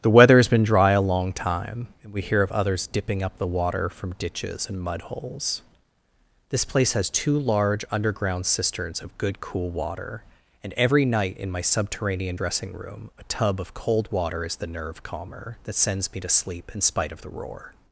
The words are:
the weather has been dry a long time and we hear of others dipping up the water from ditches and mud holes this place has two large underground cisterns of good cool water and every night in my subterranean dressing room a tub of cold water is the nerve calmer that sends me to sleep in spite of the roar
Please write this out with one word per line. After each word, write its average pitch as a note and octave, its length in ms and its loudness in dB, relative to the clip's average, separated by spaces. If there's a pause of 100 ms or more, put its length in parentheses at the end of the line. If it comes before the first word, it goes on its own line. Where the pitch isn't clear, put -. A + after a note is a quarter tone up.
the A2+ 80 4
weather B2 280 12
has B2 100 8
been A2+ 160 4
dry G2 280 6
a G2+ 100 6
long F#2 300 0
time G2+ 580 -6 (140)
and G#2+ 80 -18
we G2+ 100 -4
hear G#2 200 2
of F#2+ 100 2
others G2 360 0
dipping G2+ 340 -2
up F#2 160 -4
the G2 80 -2
water F2+ 420 0
from - 300 -8
ditches - 480 -6
and F#2 160 -6
mud F2 220 -6
holes - 580 -8 (880)
this - 160 0
place C3 280 2
has G2+ 180 0
two - 260 0
large G#2 540 2
underground G2+ 560 -2
cisterns - 540 -4
of - 180 -14
good G2 220 -4
cool F2+ 280 -4
water E2+ 540 -6 (400)
and G#2 120 -10
every C3+ 300 4
night G#2+ 320 0
in G2 140 -6
my F2+ 100 -4
subterranean F#2+ 760 -2
dressing F#2+ 400 -4
room G2+ 460 -12
a - 60 -18
tub G2+ 340 0
of - 160 -8
cold A2 340 0
water E2+ 360 -2
is E2 100 -6
the - 120 -6
nerve D#2+ 360 -8
calmer A2+ 600 -10
that G#2+ 100 -8
sends F#2+ 380 -2
me F#2 80 -6
to E2+ 80 -8
sleep - 440 -4
in G2+ 80 -6
spite D#2 300 0
of - 120 -14
the - 80 -14
roar - 440 -12 (180)